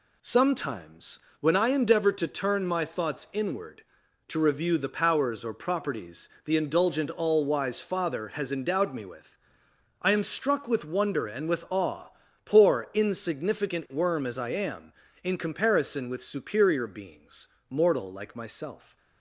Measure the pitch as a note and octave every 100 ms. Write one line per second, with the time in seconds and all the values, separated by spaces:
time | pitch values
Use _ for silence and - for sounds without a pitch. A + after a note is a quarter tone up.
0 | _ _ - A#3+ C4+ C#4 D3+ G#2 D#2 E2
1 | - - _ _ D3+ F3+ A#3 C#4 G#3+ A3
2 | G3 G3 D#3 - G3 G3+ F#3 E3+ D#3 -
3 | E3 C#3+ - G3+ G#3 A#2 E2 - _ _
4 | _ _ - D#3+ D#3 C3+ E3+ E3 C3 -
5 | E3+ D#3 C3 A2 A2+ G#2+ - F3 D3+ A#2
6 | F2 E2+ - - - D#3 D3+ D#3+ F3+ D3+
7 | D3 - E3 D#3+ C#3+ D3 C3 A#2+ - F#3
8 | F3+ B2 G#2+ D3+ C3 C3+ C3 F#3+ G3 C3
9 | F#2+ D#2+ - _ _ _ _ _ _ _
10 | F#3 G#3+ G3+ - C4 C#4+ A#3 A#3 D3+ F3+
11 | G#3 D#3+ A2 A2+ D#3+ E3 - F#3 E3 F#2+
12 | - _ _ _ - G#3 G3 B2+ A2 G#3
13 | G#3+ F#3+ - C#3+ F3 - G3 E3+ - C3+
14 | F3 E3 C3 A#2 A#2+ E3+ F#3 F#2 - _
15 | _ _ F3+ F#3 E3 D3+ A3 F#3+ C#3 C#3+
16 | B2 B2 - C#3+ - G#3+ G3 C#3+ A2+ G2
17 | F#2+ - - - - _ _ C3+ F3 C#3
18 | F#2+ F#2+ G#2 A#2+ A2+ - D3 F2+ - -
19 | _ _